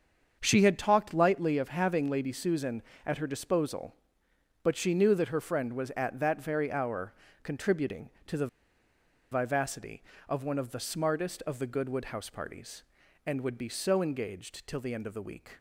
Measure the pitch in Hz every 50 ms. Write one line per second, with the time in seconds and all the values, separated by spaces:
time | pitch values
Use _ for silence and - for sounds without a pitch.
0 | _ _ _ _ _ _ _ _ - - - 214 196 202 185 - - 208 208 214
1 | 208 - 160 160 170 180 190 - 170 160 147 143 131 - 139 175 185 185 175 165
2 | 143 139 139 139 131 131 127 - - 180 170 151 135 131 117 113 - - - -
3 | - 151 151 - 156 135 139 - - _ 185 170 151 139 - - - - - _
4 | _ _ _ _ _ _ _ _ _ _ _ _ _ 170 156 - - 185 170 180
5 | 196 214 208 175 165 120 160 156 - - 175 147 127 117 120 131 131 120 - -
6 | 131 120 - 131 147 151 156 147 135 160 151 151 147 143 - 143 127 120 113 92
7 | 92 95 _ _ - - - _ _ - 147 135 - 208 190 156 143 - - -
8 | - 131 _ _ _ - - 147 143 123 _ _ _ _ _ _ _ _ _ _
9 | _ _ _ _ _ _ - 127 123 120 143 139 135 135 - 131 - 110 107 -
10 | - - - - - - 147 139 131 143 143 143 131 120 - 120 - - - 160
11 | 160 156 156 156 180 180 - - - 160 143 120 135 123 123 139 135 127 127 131
12 | 123 - - 110 - - - - 82 - - - - - - - - _ _ _
13 | _ _ _ _ _ 151 143 135 123 131 120 117 123 117 - - - 190 190 190
14 | 180 156 135 127 113 101 101 90 113 - - - - - - 139 120 127 120 113
15 | 107 107 107 110 98 - - - _ - - -